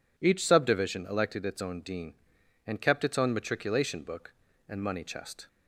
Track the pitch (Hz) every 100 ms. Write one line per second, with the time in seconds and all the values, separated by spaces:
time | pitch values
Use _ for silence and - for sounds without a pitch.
0 | _ _ 165 185 - 165 123 95 95 95
1 | 92 104 107 107 95 - 92 90 82 90
2 | 80 - _ _ _ _ - 107 - 143
3 | 143 - 127 110 - 117 101 117 139 82
4 | 71 85 - _ _ _ - 101 101 92
5 | - - - - - _